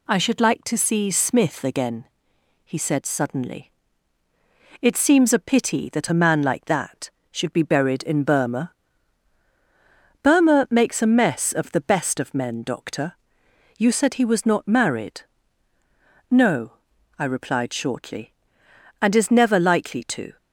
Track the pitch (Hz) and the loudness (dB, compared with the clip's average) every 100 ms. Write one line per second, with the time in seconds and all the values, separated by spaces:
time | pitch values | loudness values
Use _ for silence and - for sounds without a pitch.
0 | - 196 - 226 220 - - 233 - 214 | 0 -2 0 2 2 0 -4 -4 -2 -2
1 | 202 175 - 247 175 - 135 139 123 113 | -2 -2 2 2 0 -2 -4 -4 -4 -6
2 | - _ _ _ _ _ _ 160 - 139 | -14 _ _ _ _ _ _ -8 -4 -4
3 | - - 147 139 123 - - _ _ _ | -4 -4 -4 -4 -8 -10 -16 _ _ _
4 | _ _ _ _ _ _ _ - 247 - | _ _ _ _ _ _ _ -2 0 0
5 | - 277 247 226 - 262 - - - 151 | 4 6 6 2 2 0 0 -6 -4 -6
6 | - 170 170 156 143 - - 151 - _ | -2 2 4 2 0 -2 -2 -4 -4 _
7 | - _ _ - 170 170 151 147 135 135 | -20 _ _ -8 -4 -2 0 2 2 -2
8 | - 151 139 143 123 120 170 _ _ _ | -2 -2 2 0 0 -6 -8 _ _ _
9 | _ _ _ _ _ _ _ _ _ _ | _ _ _ _ _ _ _ _ _ _
10 | _ _ 277 339 330 285 - 233 233 - | _ _ 2 4 6 4 2 2 0 0
11 | 220 233 208 - - 156 - 170 - 190 | 2 2 2 -2 -4 -4 -4 -6 0 0
12 | - - 135 139 127 117 113 123 - - | 0 -6 -6 -4 -6 -6 -8 -10 -10 -8
13 | 156 _ _ _ _ _ _ _ 233 - | -8 _ _ _ _ _ _ _ 0 2
14 | 277 - 233 226 226 214 - 247 208 117 | -2 0 0 0 0 -2 0 0 2 -2
15 | 98 - _ _ _ _ _ _ _ _ | -8 -16 _ _ _ _ _ _ _ _
16 | _ _ _ 247 233 139 113 _ _ _ | _ _ _ 2 4 0 -6 _ _ _
17 | _ - 143 127 - 127 120 - 143 - | _ -8 -6 -6 -4 -4 -2 -6 -6 -6
18 | - 104 110 _ _ _ _ _ - _ | -10 -14 -14 _ _ _ _ _ -20 _
19 | 208 220 214 233 233 202 175 175 - 185 | 2 2 4 2 4 2 2 0 -2 -12
20 | - - 98 _ _ | -10 -12 -12 _ _